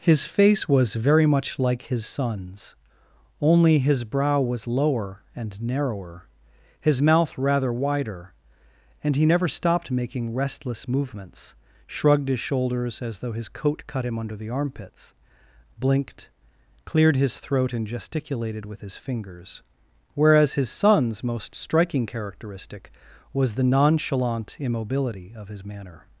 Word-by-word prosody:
His 160 -5 +5
face 205 0 +4
was 130 -6 +3
very 150 +7 +4
much 140 -3 0
like 125 -1 0
his 120 -5 -3
son's, 100 -7 -4 0.6
only 165 +1 +6
his 135 -2 +2
brow 140 +5 +1
was 120 -3 -2
lower 120 -6 -1
and 110 -3 -8
narrower, 115 -9 -4 0.6
his 145 -3 +2
mouth 160 +1 +4
rather 135 -1 +1
wider, 120 -9 -3 0.7
and 145 -2 +1
he 155 +3 +3
never 175 +2 +3
stopped 170 -1 0
making 125 -2 -3
restless 130 -2 -4
movements, 125 -8 -5 0.3
shrugged 145 -2 +2
his 130 -2 0
shoulders 125 -2 -2
as 115 -4 -6
though 120 -2 -6
his 115 0 -6
coat 150 +1 -3
cut 130 -3 -5
him 120 -2 -4
under 110 -1 -6
the 110 +1 -9
armpits, 130 -6 -7 0.6
blinked, 135 0 -2 0.5
cleared 155 -2 +4
his 135 -2 +1
throat 130 -2 -1
and 115 -2 -3
gesticulated 115 -2 -6
with 105 0 -12
his 100 -1 -10
fingers, 95 -9 -9 0.5
whereas 150 -1 +6
his 135 -5 +1
son's 130 - +3
most 120 -2 -5
striking 160 -7 +1
characteristic 105 -2 -10 0.4
was 130 -4 0
the 130 +4 -1
nonchalant 130 -4 +1
immobility 115 -5 -3
of 105 -3 -13
his 100 -2 -12
manner. 100 -5 -13
125 Hz, 135 wpm, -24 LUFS, 110-145 Hz, 0.7 s, only